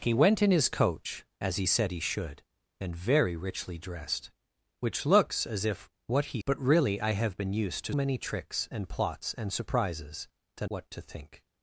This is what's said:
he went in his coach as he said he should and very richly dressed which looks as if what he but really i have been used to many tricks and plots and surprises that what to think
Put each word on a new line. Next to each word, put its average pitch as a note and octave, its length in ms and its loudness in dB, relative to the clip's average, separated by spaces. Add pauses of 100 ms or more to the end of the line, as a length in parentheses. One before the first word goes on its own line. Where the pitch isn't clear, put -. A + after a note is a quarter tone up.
he A#2 140 2
went F3+ 260 6
in G3+ 80 6
his E3+ 180 4
coach - 580 0 (140)
as G2 180 -2
he F#2+ 100 0
said G2 240 2
he F2 80 -4
should D#2+ 420 -4 (380)
and F2 160 -4
very G2 400 2
richly F2 420 -6
dressed E2 540 -8 (480)
which - 260 -2
looks F3+ 400 4
as G2+ 180 -2
if G#2 280 -4 (160)
what C3+ 260 0
he A2+ 120 -4
but C3+ 120 0
really C3 400 4
i A2 140 0
have G#2+ 240 0
been G2 160 -2
used G#2 320 -2
to C#3+ 100 -4
many C#3 240 0
tricks - 540 -6
and G#2 180 -4
plots - 460 -4
and G#2 180 -4
surprises E2+ 760 -4 (300)
that G#2 120 -4
what G2 200 -6
to E2+ 140 -10
think - 420 -14 (180)